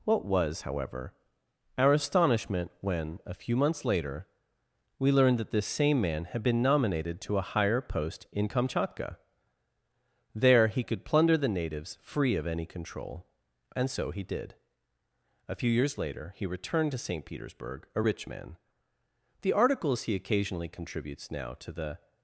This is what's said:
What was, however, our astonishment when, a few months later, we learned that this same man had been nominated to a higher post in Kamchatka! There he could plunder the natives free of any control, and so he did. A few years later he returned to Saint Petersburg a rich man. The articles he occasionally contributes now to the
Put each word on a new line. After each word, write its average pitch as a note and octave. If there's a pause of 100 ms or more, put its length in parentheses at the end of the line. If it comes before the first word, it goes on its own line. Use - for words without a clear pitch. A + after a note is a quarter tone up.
What G#3+
was, F2+
however, C2+ (640)
our C#3
astonishment A#2+ (100)
when, E2+
a F2
few -
months D3
later, E2 (720)
we C3+
learned C3
that A2+
this G#2+
same D3
man E2
had A2
been A#2
nominated G2
to G#2
a F#2
higher G#2+
post -
in G#2
Kamchatka! - (1160)
There A#2
he A2+
could G#2
plunder D#3+
the C#3+
natives E2
free C3+
of D#2
any E2
control, E2 (500)
and C3
so D2+
he F#2+
did. B1+ (920)
A F#2+
few A#2+
years B2+
later D#2
he G2+
returned D3
to C3
Saint E2
Petersburg B1+
a A2
rich G#2+
man. G#1 (840)
The F#3
articles G#3
he G#2+
occasionally F#2+
contributes D2
now C2
to -
the D2+ (240)